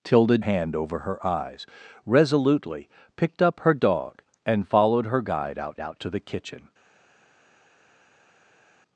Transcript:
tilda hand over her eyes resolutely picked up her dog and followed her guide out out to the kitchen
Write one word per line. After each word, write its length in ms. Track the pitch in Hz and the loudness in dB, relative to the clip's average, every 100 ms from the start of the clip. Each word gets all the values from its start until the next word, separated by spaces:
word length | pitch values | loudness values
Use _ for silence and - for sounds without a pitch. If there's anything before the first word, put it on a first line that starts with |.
tilda 360 | - 120 117 120 | 4 4 6 2
hand 360 | 107 95 82 | 2 -2 -2
over 260 | 78 78 85 | -4 -6 -6
her 240 | 95 95 | -8 -6
eyes 420 | 95 85 65 65 - - - - - | -4 -4 -6 -14 -20 -20 -20 -18 2
resolutely 800 | 127 151 147 135 147 85 76 - _ _ - | 2 4 2 2 0 -2 -12 -12 _ _ -4
picked 260 | 165 - | -4 2
up 160 | 175 - | 0 2
her 160 | 165 | 0
dog 480 | 147 110 82 64 - _ _ - | 2 2 0 -6 -16 _ _ -2
and 220 | 110 92 | -2 2
followed 360 | 107 107 117 113 | 4 4 2 0
her 140 | 127 | -4
guide 380 | 104 80 73 69 | -2 -4 -4 -8
out 200 | 73 76 | -10 -8
out 180 | 78 80 | -12 -8
to 120 | 95 | -8
the 100 | 95 | -8
kitchen 480 | - 92 - 76 76 _ _ _ _ _ _ _ _ _ _ _ _ _ _ _ _ _ _ _ _ _ _ | -8 -10 -10 -20 _ _ _ _ _ _ _ _ _ _ _ _ _ _ _ _ _ _ _ _ _ _ _